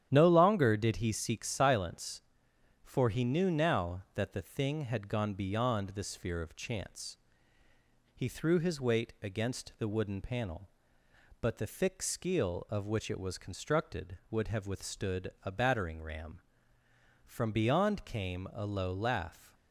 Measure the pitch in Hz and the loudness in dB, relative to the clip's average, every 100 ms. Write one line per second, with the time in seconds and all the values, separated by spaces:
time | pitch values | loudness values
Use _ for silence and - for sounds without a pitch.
0 | _ 135 175 170 180 214 123 107 113 95 | _ 8 10 10 8 6 4 4 2 2
1 | 113 104 - 113 - - 139 117 87 - | -2 -2 -2 -4 -4 2 4 4 0 -8
2 | - - _ _ _ _ _ _ - - | -12 -12 _ _ _ _ _ _ -6 2
3 | 123 120 120 151 190 156 165 123 87 90 | 2 2 0 2 2 2 2 2 0 -6
4 | - - 98 101 - - 139 151 127 120 | -8 -4 -4 -4 -6 -2 -2 -2 -2 -4
5 | 101 107 107 98 95 107 127 110 98 98 | -2 -2 0 -2 -2 0 2 0 -2 -6
6 | 92 - 90 85 80 - - 110 - - | -8 -6 -4 -4 -6 -8 -6 -6 -6 -12
7 | - - _ _ _ _ _ _ _ _ | -14 -14 _ _ _ _ _ _ _ _
8 | _ - 127 - 156 175 175 147 123 113 | _ -6 -6 -2 2 2 2 0 2 2
9 | 113 - 104 95 117 127 - - 113 110 | 0 -8 -8 -2 -2 -2 -12 -6 -2 0
10 | 101 98 - 123 110 82 95 _ _ _ | -2 -4 -4 -4 -4 -8 -14 _ _ _
11 | _ - - - 117 - 107 - 185 - | _ -20 -20 -4 -2 -2 -8 0 -2 0
12 | - - 175 180 98 87 - 104 101 107 | -6 -4 -2 0 0 -2 -4 -4 0 -2
13 | - 92 92 - - 92 - 151 - 85 | -2 -6 -6 -8 -12 -12 0 0 0 -10
14 | 85 92 _ 110 104 110 98 95 - - | -10 -14 _ -2 0 -2 -2 -6 -8 -4
15 | 101 92 95 - 104 95 123 120 85 80 | -2 -2 -4 -8 -8 0 2 2 -2 -6
16 | 80 78 80 90 _ _ _ _ _ _ | -8 -10 -10 -16 _ _ _ _ _ _
17 | _ _ - - 113 107 110 156 208 202 | _ _ -18 -4 -2 2 4 4 2 0
18 | - 117 92 90 92 - 104 98 92 92 | -6 -6 -4 -4 -6 -6 -4 0 -2 0
19 | 117 117 82 - - _ _ | 0 -2 -4 -12 -20 _ _